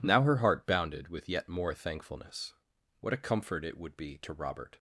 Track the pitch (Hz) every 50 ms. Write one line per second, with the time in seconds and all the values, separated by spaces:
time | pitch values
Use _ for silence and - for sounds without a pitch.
0 | - 95 98 123 139 147 147 123 117 107 85 - _ - 92 90 85 78 73 76
1 | 71 82 85 78 - - 87 85 - - 87 90 87 85 78 - - 85 78 76
2 | - - 78 - - - - - - - _ _ _ _ _ _ _ _ _ _
3 | - - - - - - 117 107 104 - 92 80 76 82 - - 85 80 - -
4 | 80 73 69 71 - - 80 76 76 67 71 - 62 - - _ _ _ _